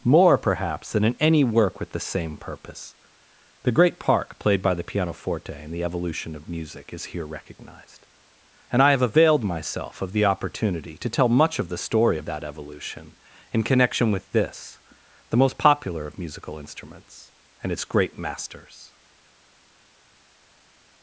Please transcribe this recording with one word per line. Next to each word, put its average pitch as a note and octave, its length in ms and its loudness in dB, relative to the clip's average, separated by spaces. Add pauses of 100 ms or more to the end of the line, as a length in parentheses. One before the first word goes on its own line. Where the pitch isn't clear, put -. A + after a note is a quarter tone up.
More, D#3 340 6
perhaps, F2+ 560 -2
than G#2 100 2
in A#2 160 2
any D#3 240 4
work A2 360 2
with - 120 -6
the - 80 -6
same E2 380 -6
purpose, - 580 -14 (680)
the B2 80 2
great E3 280 4
park - 400 0
played G2+ 200 2
by F#2 140 2
the F2 100 -4
pianoforte F2 720 -4
in D2+ 160 -12
the E2 140 -4
evolution E2+ 520 -4
of D2+ 140 -14
music D#2 420 -10
is E2+ 140 -10
here E2 220 -8
recognized, - 800 -16 (640)
and B2 100 4
I C#3 80 6
have C3 140 4
availed D3+ 400 4
myself - 580 -6
of F#2 100 -6
the G#2 140 2
opportunity F2+ 720 -2
to - 120 -6
tell B2+ 200 2
much C#3+ 300 4
of F2 100 -4
the F2 80 -4
story A2 400 2
of D2+ 80 -8
that D#2 220 -6
evolution D2 720 -12 (340)
in A2+ 100 2
connection B2 480 2
with G2 220 -2
this, - 480 -2 (480)
the A#2 100 0
most C3 200 2
popular F2 480 2
of D2 120 -12
musical D#2 400 -10
instruments, - 760 -18 (280)
and F#2+ 80 -2
its F2 140 -4
great - 340 0
masters. - 760 -12 (2000)